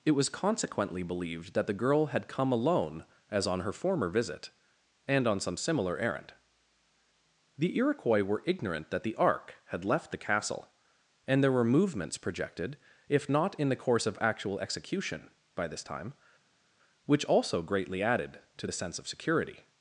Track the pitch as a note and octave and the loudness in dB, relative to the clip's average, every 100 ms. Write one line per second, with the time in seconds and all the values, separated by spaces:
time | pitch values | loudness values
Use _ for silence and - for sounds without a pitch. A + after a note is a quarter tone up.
0 | - C#3 C3 - F#3+ A3+ - - G2+ F2+ | 4 2 2 0 0 0 -2 -2 -2 -2
1 | F2 F2+ F2 E2 F2+ A2 G#2 G2 B2 D3 | -4 -2 -4 -6 -2 -2 0 0 2 4
2 | D#3 B2 - - C3+ A#2+ C3 E3+ D#2+ D#2+ | 2 0 -2 -2 2 2 4 2 0 -6
3 | - _ _ G#2 F#2+ F#2 F#2+ - F3+ F3+ | -14 _ _ 0 2 0 -2 -2 -2 0
4 | F2+ G2+ G2+ C#2+ - _ _ _ _ _ | 2 0 0 -8 -14 _ _ _ _ _
5 | - C#3 A#2 G2 - F2+ - D#3 F#2 E2 | 0 2 4 2 -2 -4 0 0 0 0
6 | G#2 E2 - - _ _ _ _ _ _ | -2 -2 -8 -20 _ _ _ _ _ _
7 | _ _ _ _ _ - E3 - C4+ D4 | _ _ _ _ _ -2 0 2 0 0
8 | A#2+ G#2+ G2 G#2+ D#3+ F#3 G2+ D#2+ D#2 F2+ | 2 4 4 0 -2 -2 -2 -4 -4 -4
9 | A2 A#2 E3 F2 - - - F#2 F#2+ D#3 | -4 2 2 2 -6 -20 -10 -6 0 -2
10 | - F2+ - G#2 - - - _ _ _ | -2 -10 0 0 0 -6 -8 _ _ _
11 | _ _ - C3+ C3+ B2+ A#2 C#3 G3+ A#2+ | _ _ 0 4 4 4 6 6 4 0
12 | D2 - G#2 F2+ D#2 - E2+ C#3+ _ _ | -6 -4 -6 -4 -6 -4 -6 -8 _ _
13 | _ C#3 - C#3+ F#3 - C#3+ B2 - A#2 | _ 0 2 0 0 0 0 0 2 2
14 | A2 F#2+ A2 G#2+ G#2 G2 F#2+ F2+ - F#3 | 2 2 0 0 -4 -4 -4 -8 -4 -4
15 | - D#2 - _ _ - E2 D2+ - C#2 | -4 -8 -12 _ _ -6 -4 -6 -10 -10
16 | F#2+ - _ _ _ _ _ _ _ _ | -10 -14 _ _ _ _ _ _ _ _
17 | - C#3+ - F#3 - F#2 E2+ G2 F2+ F#2 | 0 0 4 2 2 -4 0 -2 -2 -2
18 | G#2+ A#2 C#2+ - _ - F#2+ - F2+ - | 2 0 -2 -10 _ -10 -8 -6 -8 -8
19 | - - - D#3+ F2 - _ _ | -10 -6 0 0 0 -8 _ _